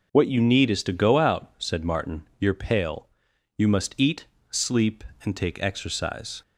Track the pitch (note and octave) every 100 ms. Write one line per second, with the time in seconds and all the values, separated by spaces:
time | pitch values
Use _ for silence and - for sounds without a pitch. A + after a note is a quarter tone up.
0 | _ C#3+ D3 B2+ A#2 B2+ C3 G2+ - F2
1 | G#2 C#3+ D3+ F2 - _ - E2+ E2+ E2
2 | - D#2+ - _ G2 F#2+ - A2 E2+ D2+
3 | _ _ _ _ _ - G#2 G2 - -
4 | C#3 E3+ - _ _ - - B2 A2 A2
5 | - - - G2 F2+ - G2 - E2+ -
6 | D#2+ - - - _